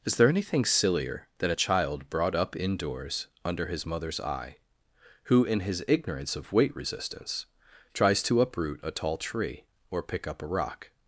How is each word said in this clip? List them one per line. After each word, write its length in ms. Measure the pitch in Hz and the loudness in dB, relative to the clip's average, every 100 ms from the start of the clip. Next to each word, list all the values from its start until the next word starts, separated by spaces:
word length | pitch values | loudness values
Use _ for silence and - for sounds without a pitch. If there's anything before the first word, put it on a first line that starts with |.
Is 120 | - | -2
there 140 | - 120 | 6 6
anything 360 | 180 202 156 | 6 0 0
sillier 600 | 113 - 98 85 64 - - _ | 4 4 4 0 -2 -8 -14 _
than 140 | 87 | -2
a 40 | |
child 560 | 85 - 95 76 73 69 | 0 2 2 2 -4 -4
brought 240 | 80 87 | 0 2
up 220 | 87 95 | 2 -2
indoors 720 | - 92 95 78 64 71 - - _ | -2 -2 -2 -4 -6 -6 -8 -8 _
under 240 | 87 87 78 | -6 -4 -4
his 180 | 82 | -4
mother's 360 | 82 82 80 - | -4 -4 -4 -6
eye, 340 | - 67 62 - _ _ _ _ - _ | -6 -6 -8 -16 _ _ _ _ -20 _
who, 200 | - 123 | 4 4
in 160 | 123 110 | 6 0
his 240 | 95 90 - | 0 -4 0
ignorance 480 | 156 - 69 71 - | 0 0 -6 -4 -6
of 160 | - | 2
weight 200 | 104 135 | 4 4
resistance, 760 | - - - - - - - - _ _ - _ | 0 -8 -6 -8 -10 -8 -10 -10 _ _ -20 _
tries 300 | - 101 98 | 2 4 4
to 160 | - 120 | 4 4
uproot 400 | 127 - 76 71 | 4 0 -4 -4
a 100 | 80 | -6
tall 260 | - 80 80 | -4 -4 -2
tree 480 | - 117 85 - _ _ _ | -4 -4 -4 -6 _ _ _
or 100 | 90 | -6
pick 240 | - 90 | -4 -6
up 160 | - 73 | -6 -8
a 40 | |
rock. 460 | 78 92 73 - - _ | -2 -2 -2 -6 -18 _